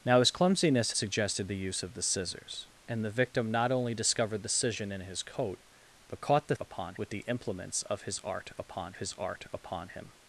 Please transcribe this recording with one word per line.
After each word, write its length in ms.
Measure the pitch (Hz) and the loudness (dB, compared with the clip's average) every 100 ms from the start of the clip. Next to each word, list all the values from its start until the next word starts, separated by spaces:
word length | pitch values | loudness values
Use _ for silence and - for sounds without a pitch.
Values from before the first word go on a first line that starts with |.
Now, 140 | 127 123 | 8 8
his 120 | 123 | 8
clumsiness 640 | - 180 190 170 127 110 - | 6 4 6 6 6 4 0
suggested 520 | 107 113 101 - 98 | 0 0 0 0 -2
the 80 | 98 | -2
use 260 | 95 - | -2 -4
of 120 | 92 | -6
the 80 | - | -4
scissors, 640 | - 98 90 - - - - - - | 0 0 -2 -6 -12 -14 -14 -18 -6
and 160 | 113 | -2
the 60 | 107 | 0
victim 420 | 107 127 131 110 | 2 2 2 2
not 200 | 117 123 | 2 2
only 220 | 131 120 | 2 0
discovered 480 | 113 107 - 110 107 | 0 2 2 0 -2
the 60 | - | -2
scission 440 | - 123 107 101 | 0 0 -2 -4
in 100 | 98 | -6
his 200 | 92 90 | -6 -8
coat, 380 | - - 113 - - - - - - | -6 -4 -4 -4 -12 -20 -20 -20 -14
but 100 | - | -8
caught 280 | - 147 - | 2 2 4
the 80 | 143 | -2
upon 360 | - - 85 92 | -2 -8 -8 -6
with 120 | 104 | -6
the 140 | 104 - | -6 -4
implements 560 | 123 - 92 95 - - | -4 -4 -6 -4 -6 -2
of 140 | 104 | -4
his 160 | - - | -4 -6
art 280 | - 92 - - | -4 -6 -8 -12
upon 360 | - - 92 101 | -8 -8 -8 -6
his 160 | 98 - | -8 -4
art 280 | 92 101 - | -6 -6 -10
upon 360 | 101 - 90 85 | -10 -8 -8 -8
him. 180 | - 110 - | -12 -14 -18